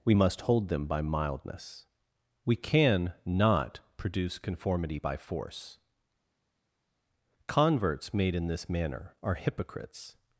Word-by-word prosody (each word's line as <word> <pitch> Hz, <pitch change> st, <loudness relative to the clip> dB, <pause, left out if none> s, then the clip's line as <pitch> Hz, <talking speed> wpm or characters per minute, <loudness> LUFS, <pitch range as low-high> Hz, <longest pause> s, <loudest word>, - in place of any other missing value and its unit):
We 110 Hz, -3 st, +6 dB
must 95 Hz, -2 st, +5 dB
hold 115 Hz, -6 st, +2 dB
them 75 Hz, -1 st, -1 dB
by 75 Hz, 0 st, -1 dB
mildness. 75 Hz, -3 st, -5 dB, 0.6 s
We 120 Hz, -, +4 dB
can 110 Hz, -, +4 dB
not 90 Hz, -, +3 dB, 0.2 s
produce 90 Hz, -2 st, -3 dB
conformity 85 Hz, -5 st, -3 dB
by 75 Hz, -, -3 dB
force. -, -, -8 dB, 1.7 s
Converts 145 Hz, -12 st, +3 dB
made 95 Hz, -3 st, +2 dB
in 85 Hz, -1 st, -2 dB
this 85 Hz, +1 st, -4 dB
manner 80 Hz, -7 st, -4 dB
are -, -, 0 dB
hypocrites. -, -, -6 dB
90 Hz, 115 wpm, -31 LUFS, 80-105 Hz, 1.7 s, We